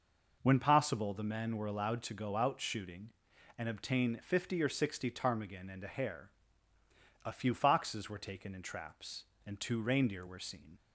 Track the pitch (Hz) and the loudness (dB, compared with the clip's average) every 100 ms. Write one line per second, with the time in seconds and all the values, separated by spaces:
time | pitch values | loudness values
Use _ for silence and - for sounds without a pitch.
0 | _ _ _ _ 127 131 143 147 - 113 | _ _ _ _ 6 6 8 6 6 -2
1 | 104 98 107 110 113 110 104 104 104 117 | -2 -2 -2 -2 -2 -2 -2 -2 -2 -2
2 | - 104 104 104 127 135 - 113 90 87 | -6 -6 -2 2 0 0 -6 -6 -6 -12
3 | 110 _ _ - - - 117 104 - 131 | -14 _ _ -20 -18 -6 -6 -6 0 2
4 | 123 117 - 180 - 180 147 - 147 - | 2 0 0 0 0 0 0 2 0 0
5 | 127 - 127 113 101 95 95 95 98 - | -4 0 0 0 -6 -10 -10 -10 -8 -4
6 | 123 80 - _ _ _ _ _ _ _ | -4 -6 -14 _ _ _ _ _ _ _
7 | - _ 113 - 127 117 139 160 - 107 | -20 _ -10 0 0 4 6 6 2 -8
8 | - 104 - 98 101 92 87 92 78 - | -8 -8 -10 -10 -8 -8 -8 -8 -10 -14
9 | - - - _ - 101 - 117 110 135 | -12 -12 -14 _ -10 -8 -2 0 2 4
10 | 123 95 90 92 - - - 85 _ | 4 0 -10 -10 -12 -12 -18 -20 _